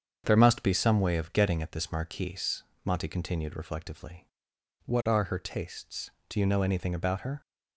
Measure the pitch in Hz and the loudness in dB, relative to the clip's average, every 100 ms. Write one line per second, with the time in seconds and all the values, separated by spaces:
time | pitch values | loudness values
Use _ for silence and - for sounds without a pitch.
0 | _ _ - 110 120 - 98 92 113 107 | _ _ 2 8 8 6 0 2 2 4
1 | 92 85 80 - 101 82 78 - - 82 | 2 0 0 2 2 2 -2 -6 -4 -4
2 | 80 - 85 87 - - _ _ - 90 | -6 -6 -6 -6 -6 -8 _ _ -4 -2
3 | 80 92 85 85 78 85 - 80 - 78 | -2 -4 -2 -4 -4 -6 -6 -8 -8 -12
4 | - 87 _ _ _ _ _ _ - 120 | -12 -16 _ _ _ _ _ _ -4 -2
5 | 117 110 98 92 - 107 85 - - - | 2 2 2 -4 -4 -6 -8 -12 -14 -14
6 | - _ _ 107 98 101 95 95 92 87 | -14 _ _ 0 2 4 2 0 -2 -2
7 | 92 95 131 143 _ _ _ | -2 -2 -4 -8 _ _ _